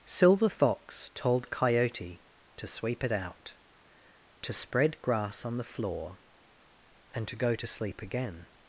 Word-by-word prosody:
Silver 195 +4 +7
Fox - - 0
told 125 0 0
Coyote 120 -8 +1 0.3
to - - -8
sweep 120 +3 -1
it 125 - 0
out, 90 -5 -5 0.9
to - - -4
spread 150 +5 +2
grass 105 -2 -1
on 120 +1 -4
the 125 - -3
floor, - - -6 1.0
and 110 -2 -5
to - - -5
go 120 -2 +2
to 115 +1 -5
sleep 110 -3 -2
again. 95 -6 -6
120 Hz, 140 wpm, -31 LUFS, 105-125 Hz, 1.0 s, Silver